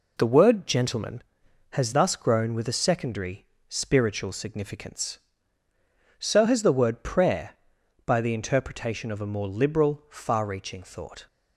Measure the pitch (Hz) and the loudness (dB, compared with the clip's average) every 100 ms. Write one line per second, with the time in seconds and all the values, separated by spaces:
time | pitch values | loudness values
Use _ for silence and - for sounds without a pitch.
0 | _ - 120 135 214 214 - 131 123 117 | _ -2 4 8 6 4 -2 -2 0 -4
1 | 95 117 _ _ _ _ _ - 117 135 | -6 -10 _ _ _ _ _ -4 0 2
2 | 180 - - 113 113 113 113 - - 170 | 2 0 0 2 0 -4 -4 -2 0 0
3 | 135 104 92 95 _ _ _ - - 135 | -4 -6 -8 -10 _ _ _ -10 2 2
4 | 113 - 98 - 107 104 101 - - - | 2 -2 -8 -8 -10 -10 -10 -10 -14 -10
5 | - - _ _ _ _ _ _ _ _ | -10 -10 _ _ _ _ _ _ _ _
6 | _ _ - 202 220 254 208 131 117 117 | _ _ 2 4 4 4 4 4 2 0
7 | - - 180 90 - _ _ _ _ _ | -2 2 2 0 -6 _ _ _ _ _
8 | - 117 117 113 104 135 - - 120 107 | 0 0 0 -4 0 -2 -2 -8 -6 -6
9 | 117 104 104 104 101 101 143 156 147 147 | -8 -6 -6 -4 -6 0 0 2 0 -2
10 | _ - - 110 107 95 - 95 90 - | _ -12 -2 -2 -2 -8 -10 -16 -16 -14
11 | 78 - - _ _ | -14 -16 -20 _ _